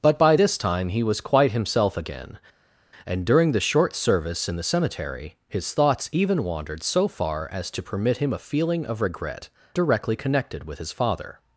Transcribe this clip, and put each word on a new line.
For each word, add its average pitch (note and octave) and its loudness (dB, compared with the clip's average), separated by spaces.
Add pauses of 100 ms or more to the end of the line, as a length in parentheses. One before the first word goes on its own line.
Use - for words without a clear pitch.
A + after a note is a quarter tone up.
But D3+ 4
by D#3+ 6
this F#3+ 4
time F2+ -2
he A2+ 0
was G#2+ 0
quite C#3 4
himself G#2 0
again, D#2 -10 (680)
and F#2 -4
during D3+ 6
the - 2
short - 2
service E2+ 0
in F2 -4
the E2+ -6
cemetery D#2 -4 (120)
his - -6
thoughts D3 2
even F#3 0
wandered D#2 -6
so F#3+ 0
far D#2 -4
as F#2+ -6
to F#2 -8
permit G#2+ 0
him C#3 0
a - -4
feeling E3 -2
of A2+ -4
regret E2 -4 (240)
directly A#2+ 2
connected C3 -2
with D2+ -8
his D#2+ -10
father. F#2+ -2 (160)